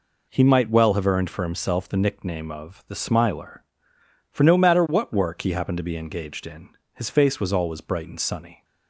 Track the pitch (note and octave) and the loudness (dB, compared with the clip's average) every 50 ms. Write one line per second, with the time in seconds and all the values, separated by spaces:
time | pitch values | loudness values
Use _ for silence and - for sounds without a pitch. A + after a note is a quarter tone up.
0 | _ _ _ _ _ _ - - C3 C3+ C3+ C3 A#2+ A2 A2 A2+ A2+ A2 G2 G2+ | _ _ _ _ _ _ 0 2 4 6 4 4 2 4 4 4 4 4 2 2
1 | F#2 G2 F#2+ F#2 F#2 F2 - - F2+ E2+ E2+ - - G2 F2 F2+ - - - G2 | 2 2 2 2 0 -2 -4 -6 -4 -4 -4 -6 -2 -2 -2 -2 -2 -2 -2 0
2 | G2 G#2 - _ - F2 E2+ D#2+ D#2 D#2+ D#2 D2+ D#2 E2 G2+ - _ _ G2 - | 0 0 -2 _ -8 -8 -8 -8 -8 -10 -10 -10 -12 -14 -18 -20 _ _ -12 -10
3 | - - A2+ A#2 A#2 A2 E2 D2 - - - - _ _ _ _ _ _ _ _ | -4 0 2 2 2 2 -2 -4 -10 -14 -20 -20 _ _ _ _ _ _ _ _
4 | _ _ _ _ _ _ _ - D3 D#3 F3 F#3 F#3 F3+ E3+ F3+ F3 D3+ D3 G3+ | _ _ _ _ _ _ _ 2 4 4 6 6 4 4 4 4 2 2 0 -2
5 | - _ - G2+ F#2 E2 E2+ - - F#2+ E2+ F2+ F2 - F2 F2 E2 E2+ E2 D#2+ | -2 _ -2 -2 -2 -2 -4 -6 -4 -4 -4 -2 -4 -4 -4 -4 -4 -6 -6 -6
6 | D#2+ D#2 - F2 D#2+ D2+ - - - E2 D#2 D#2 E2 - _ _ _ _ _ - | -8 -8 -8 -8 -8 -8 -12 -12 -14 -14 -16 -16 -20 -20 _ _ _ _ _ -10
7 | A#2 - - D3+ C#3+ C#3 C3+ - G2+ F2+ G2+ F#2 F2 E2 D#2+ D#2 - - F#2+ E2+ | -10 0 2 4 4 4 2 -2 -2 0 0 0 0 -2 -4 -8 -6 -6 -6 -6
8 | D#2+ E2 - - - - F2+ D#2+ E2 E2 E2 _ _ _ _ _ _ | -4 -10 -10 -8 -6 -6 -6 -8 -10 -16 -20 _ _ _ _ _ _